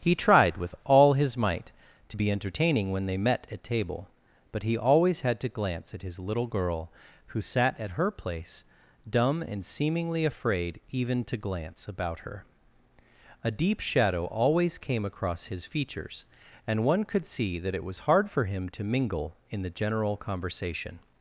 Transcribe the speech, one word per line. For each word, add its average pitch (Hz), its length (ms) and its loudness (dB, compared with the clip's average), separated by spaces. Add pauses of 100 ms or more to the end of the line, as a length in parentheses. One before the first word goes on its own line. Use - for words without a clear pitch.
He 175 140 4
tried 123 420 6
with 90 160 -6 (100)
all 143 300 8
his 139 240 0
might 101 340 -2 (380)
to - 80 -8
be 104 160 2
entertaining 101 640 0
when 95 140 -2
they 95 100 0
met 113 340 0
at 101 140 -12
table; 95 440 -4 (440)
but 107 100 -4
he 113 160 0
always 156 440 4
had 120 180 0
to 127 80 -4
glance 92 440 -4
at 90 100 -10
his 92 180 -8
little 110 260 -2
girl, 90 460 -2 (400)
who 113 80 -2
sat 127 400 0
at 101 180 -6
her 190 140 0
place - 500 -8 (480)
dumb 127 320 2
and 101 220 -6
seemingly 165 600 -2
afraid 90 560 0 (120)
even 123 320 0
to - 120 -4
glance 87 520 -6
about 87 320 -4
her. - 260 -12 (960)
A 117 80 0
deep 175 300 0
shadow 92 460 2
always 160 520 2
came 113 260 -2
across 90 420 -4
his 90 200 -8
features, - 600 -6 (380)
and 110 200 0
one 170 180 4
could 196 240 -2
see 95 320 -2
that 92 160 -2
it 90 80 -2
was 92 180 -8
hard 196 300 4
for 123 160 0
him 92 240 -2
to - 140 -8
mingle 101 520 -2 (140)
in 101 140 -4
the 92 80 -4
general 107 440 0
conversation. 90 840 -6 (220)